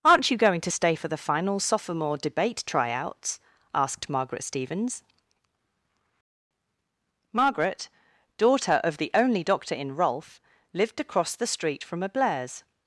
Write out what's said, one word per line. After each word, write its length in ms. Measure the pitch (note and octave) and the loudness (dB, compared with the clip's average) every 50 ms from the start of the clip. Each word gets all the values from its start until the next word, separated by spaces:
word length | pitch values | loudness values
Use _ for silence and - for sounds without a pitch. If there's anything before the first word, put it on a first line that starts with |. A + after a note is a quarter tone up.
| - | 8
"Aren't 280 | D#4 F4 D4+ C4+ - | 8 6 6 6 0
you 60 | B3+ | 2
going 240 | G#3+ A3+ G#3 F3+ E3+ | 4 4 4 4 2
to 100 | - - | -2 -4
stay 260 | - - - E3+ D#3+ | -2 2 2 2 2
for 120 | - - D#3+ | 0 -2 -6
the 100 | D#3+ D3+ | -6 -4
final 420 | - - D3 D#3 F3+ G3 G3+ G3 | -2 -2 0 0 0 -2 -2 -2
sophomore 560 | - - A3 G#3 - - E3+ E3 D#3 D3 D3 | 0 0 0 0 0 -4 -4 -2 -2 -2 -2
debate 480 | C#3+ - D3+ - - F3+ A#3+ A3+ - - | -2 -4 -4 -2 0 -2 -2 -4 -6 -10
tryouts?" 720 | - - D3+ A#2+ A#2 A#2 B2+ C#3 - - _ - - - - _ _ _ _ _ _ - | -2 0 0 0 0 -2 -4 -6 -8 -10 _ -10 -10 -10 -10 _ _ _ _ _ _ 0
asked 340 | D3 C3+ C3 - - - - | 0 0 0 -2 -10 -8 -4
Margaret 360 | D3 C3 C3 B2 - - - | -2 -2 -2 -4 -6 -10 -10
Stevens. 600 | - - C#3 C3 - D#3+ F#3+ A3+ B3 - - _ _ _ _ _ _ _ _ _ _ _ _ _ _ _ _ _ _ _ _ _ _ _ _ _ _ _ _ _ _ _ _ _ _ _ _ _ _ _ _ _ _ _ _ _ _ | -6 -6 -6 -6 -4 -4 -4 -4 -4 -6 -10 _ _ _ _ _ _ _ _ _ _ _ _ _ _ _ _ _ _ _ _ _ _ _ _ _ _ _ _ _ _ _ _ _ _ _ _ _ _ _ _ _ _ _ _ _ _
Margaret, 580 | - A3 C4+ C#4 A#3 - D#3 F#3+ - - - - _ _ _ _ _ _ _ _ _ - | 0 2 2 2 2 2 -2 -2 -2 -6 -12 -16 _ _ _ _ _ _ _ _ _ 2
daughter 420 | G#3+ A#3+ C4+ C4 - - D#3+ - | 4 4 4 4 4 2 2 2
of 160 | - E3+ D#3 - | 2 0 0 -2
the 140 | D#3+ - - | -4 2 2
only 300 | G#3 A#3+ C4 A#3 F#3 D#3+ | 4 4 4 2 0 2
doctor 300 | - G3 - - - D#3+ | 0 0 0 0 -6 -6
in 220 | - C#3+ C3+ C3+ | -4 -4 -6 -2
Rolfe, 440 | D3+ F3+ D3 B2 C#3+ - - - - _ _ _ _ _ _ | 0 0 0 0 -2 -8 -14 -20 -20 _ _ _ _ _ _
lived 280 | - F3 G#3+ A#3 _ - | -2 -2 -2 -2 _ -8
across 360 | D4 - - F#3+ E3 - - | -8 -2 0 0 0 0 -4
the 100 | - A3+ | -4 -4
street 380 | A3+ - - - D#3 C#3+ - | -4 -4 -2 -2 -4 -4 -4
from 220 | - - F3 F3 F#3 | -10 -8 -6 -6 -6
a 60 | G3 | -4
Blairs. 540 | - C4 C4+ A3 D#3+ C3 B2+ B2+ - - _ _ _ _ _ | -2 0 0 0 0 -2 -6 -8 -12 -16 _ _ _ _ _